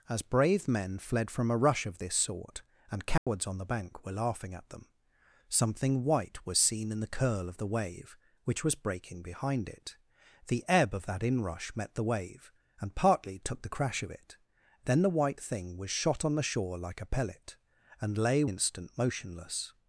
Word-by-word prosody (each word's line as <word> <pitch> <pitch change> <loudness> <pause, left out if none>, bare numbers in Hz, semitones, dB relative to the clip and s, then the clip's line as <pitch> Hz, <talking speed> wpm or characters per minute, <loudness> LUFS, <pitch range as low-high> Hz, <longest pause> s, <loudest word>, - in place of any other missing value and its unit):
As 115 -3 -1
brave 145 - +4
men 100 -7 0
fled 115 0 -1
from 120 -2 0
a 120 - +3
rush 140 +2 +4
of 95 -4 -8
this 90 -1 -3
sort, - - 0 0.3
and 100 -3 -6
cowards 120 - 0
on 95 -1 -6
the 95 - -7
bank 100 -3 -6
were 95 - -7
laughing 105 -2 -3
at 85 - -14
them, - - -17 0.6
something 125 +3 +3
white 145 - +1
was 90 -1 +2
seen 110 +2 +6
in 110 0 -3
the 110 - -3
curl 110 -9 0
of 90 0 -11
the 105 - -4
wave 105 -5 -5 0.3
which 120 - -1
was 155 -1 +4
breaking 90 -6 -6
behind 105 +6 -3
it. - - -13 0.5
The 120 -1 -1
ebb 175 - +6
of 95 -2 -6
that 105 0 -5
inrush 115 -9 -1
met - - -6
the 115 - -1
wave 110 -5 -3 0.3
and 100 -1 -8
partly 180 - +4
took - - -6
the - - -9
crash - - -1
of - - -7
it, - - -16 0.5
then 150 +8 +5
the 195 - +6
white 145 -6 +1
thing 90 -7 -6
was 95 +1 -7
shot 155 +6 +2
on 155 -1 +2
the 150 - +1
shore 90 -7 -1
like 90 +1 -9
a - - -8
pellet, - - -5 0.4
and 105 -1 -3
lay 125 +7 +4
instant 95 -5 -1
motionless. 95 -8 -3
110 Hz, 195 wpm, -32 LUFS, 95-130 Hz, 0.6 s, seen